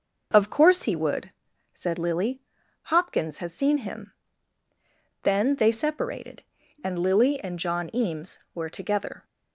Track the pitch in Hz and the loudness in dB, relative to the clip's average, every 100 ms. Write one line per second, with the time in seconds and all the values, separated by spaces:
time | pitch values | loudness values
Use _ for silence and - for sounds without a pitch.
0 | _ _ _ 208 196 - 330 349 - 160 | _ _ _ 4 4 6 6 6 0 -2
1 | 156 - - _ _ _ _ - 175 170 | -2 -4 -8 _ _ _ _ -8 -6 -2
2 | 170 170 220 262 _ _ _ _ - 339 | -2 0 -2 -4 _ _ _ _ 0 0
3 | 349 202 160 - 170 - 277 294 214 - | 2 -4 -2 -6 -8 -2 0 0 -2 -10
4 | - _ _ _ _ _ _ _ _ _ | -12 _ _ _ _ _ _ _ _ _
5 | _ _ - 196 240 277 220 208 302 302 | _ _ -2 0 0 2 2 2 -2 -2
6 | 170 - - - _ _ _ _ 190 175 | -6 -6 -12 -18 _ _ _ _ -4 0
7 | 185 190 262 285 185 175 180 175 170 254 | 2 4 4 0 -6 -4 -2 -2 -4 -2
8 | 208 156 156 - _ 175 160 - 180 208 | -2 -2 -6 -10 _ -8 -8 -6 -2 -2
9 | - - _ _ _ | -4 -12 _ _ _